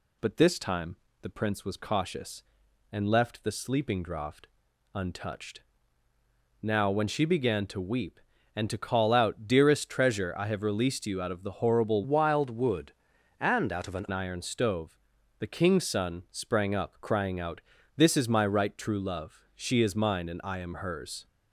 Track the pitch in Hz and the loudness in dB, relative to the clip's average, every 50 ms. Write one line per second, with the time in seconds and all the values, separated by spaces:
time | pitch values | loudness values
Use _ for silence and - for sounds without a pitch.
0 | _ _ _ _ - 107 - - 151 175 - - - - 92 87 82 82 - _ | _ _ _ _ -4 -4 4 6 6 6 6 0 -4 -4 -4 -2 -4 -8 -10 _
1 | _ _ _ _ - 101 _ - 110 104 98 - - 98 90 - - - 110 98 | _ _ _ _ -14 -14 _ -4 -4 -4 -4 -4 -8 -10 -10 -10 -4 -2 0 0
2 | 90 - - - - - - - _ _ _ _ _ _ _ _ _ _ - 104 | 0 -2 -8 -10 -10 -12 -16 -18 _ _ _ _ _ _ _ _ _ _ -4 -2
3 | 101 101 110 117 117 - - - _ 110 - - - - 131 143 143 - 104 92 | 0 4 4 4 4 2 -4 -6 _ -4 -4 -4 -4 -2 -4 -2 -2 -2 -4 -4
4 | 85 85 85 78 76 76 - - - _ _ _ _ _ _ _ _ _ _ 101 | -4 -6 -6 -6 -6 -8 -10 -14 -20 _ _ _ _ _ _ _ _ _ _ -6
5 | 95 90 85 - - 92 - - - - - - _ _ _ _ _ _ _ _ | -6 -6 -6 -8 -10 -10 -10 -10 -14 -16 -16 -20 _ _ _ _ _ _ _ _
6 | _ _ _ _ _ _ _ _ _ _ _ _ - 107 110 107 104 98 98 104 | _ _ _ _ _ _ _ _ _ _ _ _ -4 0 2 2 2 2 2 0
7 | 107 101 - - 151 160 185 160 123 120 110 104 101 - - 104 90 90 120 131 | 0 -2 0 -2 0 2 2 2 2 0 0 0 -2 -4 -6 -8 -4 -4 -4 -4
8 | 101 80 _ _ _ _ _ _ _ _ _ 107 113 107 120 104 - - 127 117 | -4 -6 _ _ _ _ _ _ _ _ _ -6 -4 -4 -4 -6 -4 0 2 2
9 | 110 107 117 123 117 101 - - 110 104 127 135 143 147 147 - - _ - - | 4 4 4 4 4 2 0 -4 -2 4 6 6 6 6 4 2 -2 _ 0 2
10 | 131 131 113 101 92 87 - - 101 107 110 95 104 107 104 104 123 135 131 - | 2 2 2 0 -4 -4 -4 -6 -4 -4 -4 -2 0 -2 0 2 0 0 0 -2
11 | - 107 95 92 90 90 92 90 95 104 90 - 120 117 117 117 113 107 110 104 | -6 -4 -4 -4 -4 -6 -6 -6 -8 -12 -6 0 2 2 4 4 4 4 2 0
12 | 101 135 143 151 156 156 151 147 143 123 113 113 131 123 98 80 69 - _ _ | 2 2 2 2 4 4 2 2 0 -2 -2 0 0 0 0 -2 -6 -12 _ _
13 | _ _ _ _ _ _ _ _ 127 180 240 240 170 104 87 87 92 - 92 92 | _ _ _ _ _ _ _ _ -2 0 0 0 0 0 -2 -4 -4 -4 -6 -6
14 | 87 - 95 95 95 92 90 87 - - - - 127 113 95 85 80 - _ _ | -4 -4 -4 -4 -4 -4 -6 -8 -8 -10 -4 -2 0 0 0 -2 -6 -10 _ _
15 | _ _ _ _ _ _ _ _ 110 - - - 170 180 190 185 - - - 104 | _ _ _ _ _ _ _ _ -10 -10 0 4 4 6 6 4 2 0 -2 -2
16 | 92 87 85 87 - _ - - - _ 117 107 101 98 101 98 85 - _ _ | -2 -2 -4 -8 -12 _ -12 -12 -4 _ 0 2 2 2 0 0 -2 -4 _ _
17 | - - 113 104 98 95 92 90 85 85 82 - _ _ _ _ _ _ _ - | -2 0 0 0 0 0 -2 -4 -4 -6 -6 -10 _ _ _ _ _ _ _ 4
18 | 151 165 - 156 123 113 117 107 104 101 101 104 101 104 - - - 113 107 101 | 4 4 6 2 2 2 4 4 4 4 4 2 2 0 -2 -6 -4 -4 -2 -2
19 | 95 95 90 80 78 - - - _ _ _ - - - 131 120 113 104 90 107 | -2 -4 -6 -6 -8 -12 -16 -20 _ _ _ -12 -4 2 4 4 4 4 2 0
20 | 110 107 98 90 85 82 85 87 - 98 95 92 90 87 87 - 95 90 85 73 | 0 0 0 -2 -4 -6 -8 -8 -8 -8 -8 -6 -6 -8 -8 -8 -6 -6 -8 -8
21 | 62 - - - - _ _ _ _ _ | -10 -12 -12 -14 -14 _ _ _ _ _